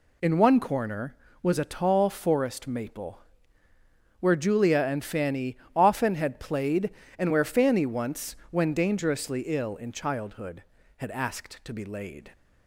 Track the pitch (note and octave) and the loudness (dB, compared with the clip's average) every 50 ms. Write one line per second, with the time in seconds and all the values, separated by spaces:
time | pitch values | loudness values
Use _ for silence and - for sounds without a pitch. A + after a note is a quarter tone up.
0 | _ _ _ _ - E3 D#3+ E3 G#3 B3 C4+ B3 - - C#3+ C3 A#2 G#2+ G#2+ G2+ | _ _ _ _ 0 0 4 6 6 6 6 4 4 0 -4 -4 -4 -4 -6 -6
1 | A#2 C#3 - _ _ - _ _ - F3+ F3 C#3+ D3 - - - F3+ F#3 F#3+ G3 | -8 -8 -10 _ _ -20 _ _ 0 0 2 2 -2 -4 -4 -2 2 4 4 4
2 | G3+ G3 - - - F3 D#3 C#3+ C3+ B2 - - - C#3 B2 A#2+ A2 G#2 - G#2+ | 4 2 0 -2 0 2 2 2 2 -2 -6 -10 -8 -6 -6 -6 -6 -8 -10 -10
3 | G2 E2+ F#2+ - - _ - _ _ _ _ _ _ _ _ _ _ _ _ _ | -10 -10 -12 -14 -20 _ -20 _ _ _ _ _ _ _ _ _ _ _ _ _
4 | _ _ _ _ - F#3 F3 D#3 C#3+ G3+ G#3 G#3+ G#3 F3 D#3 C#3+ C#3 C3 C#3 D3 | _ _ _ _ 4 4 4 4 4 2 4 4 6 6 6 4 2 2 -2 -2
5 | - - - D#3 D3 C#3+ C3+ C3+ B2+ B2+ B2+ - - - - D#3+ F3+ G3+ G3+ - | -4 -4 -2 0 0 0 0 -2 -4 -6 -6 -10 -20 -6 2 4 4 4 6 4
6 | A#3+ G#3+ F#3+ D#3 D#3+ C#3 B2 - - - D#3 C#3 C#3 C#3+ D#3 F#3 F#3+ G#3 - - | 0 -2 0 0 -4 -4 -4 -8 -8 -6 -4 -2 0 0 0 0 -2 -4 -8 -12
7 | - - - - F#3 E3+ D#3 D3+ D3+ - - A#3+ B3+ C#4 B3 F#3+ D3 B2+ A2+ A#2+ | -20 -20 -8 -4 -2 0 2 2 0 2 2 2 4 4 4 2 0 0 -2 -4
8 | A#2 B2 D3+ - - - - - - - - F3 E3+ D#3 D3 D#3+ E3+ G3 G#3 G3 | -4 -4 -6 -8 -10 -12 -12 -16 -16 -4 -2 0 0 0 0 0 0 0 0 0
9 | E3+ D3+ C#3+ C#3 - - C3+ B2+ A#2+ D3+ D#3 C#3+ A#2+ A2 G#2 - A#2 A#2+ A#2+ - | 0 -2 -2 -2 -4 -6 -6 -6 -4 -2 -2 -2 -2 -4 -6 -8 -10 -12 -12 -6
10 | - C#3+ C#3 A#2 G#2+ G#2 - - G#2 F2+ E2+ F2 - _ _ _ _ _ _ _ | -4 -4 -4 -4 -6 -10 -10 -10 -10 -10 -10 -12 -20 _ _ _ _ _ _ _
11 | C3 A#2 - B2+ C3 A#2 - - - - - - _ - A#2 A2 G#2 G2 G#2 G2+ | -12 -10 -6 -4 -4 -4 -6 -10 -16 -16 -20 -18 _ -12 -10 -10 -10 -10 -8 -10
12 | G2+ F#2 C#2+ D2 - - - _ _ _ _ _ _ | -10 -10 -12 -16 -20 -20 -20 _ _ _ _ _ _